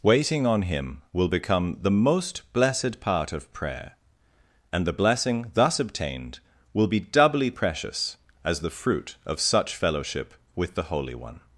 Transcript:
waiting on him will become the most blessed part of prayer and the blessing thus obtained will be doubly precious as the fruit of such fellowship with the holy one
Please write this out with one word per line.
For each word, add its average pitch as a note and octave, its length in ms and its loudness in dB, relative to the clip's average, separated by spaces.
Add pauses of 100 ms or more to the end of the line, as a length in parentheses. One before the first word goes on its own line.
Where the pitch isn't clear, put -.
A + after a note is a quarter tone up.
waiting C3+ 440 4
on A2 160 2
him C#2+ 400 -4 (100)
will F2+ 140 4
become F2+ 560 0
the G2 100 2
most C3+ 520 2 (100)
blessed B2+ 480 0
part E2+ 320 -2
of D#2 180 -8
prayer - 460 -10 (760)
and F2 140 0
the E2+ 80 0
blessing A#2 640 0
thus C#3+ 220 4
obtained C2+ 640 -6 (340)
will G#2+ 140 4
be G#2+ 140 2
doubly C#3+ 500 2
precious - 640 -4 (300)
as D#2+ 160 0
the E2 80 -4
fruit - 560 -4
of - 160 -6
such - 340 0
fellowship D2 600 -4 (200)
with F2+ 200 -4
the F2 80 -2
holy C#2 320 -4
one A#1 260 -14 (160)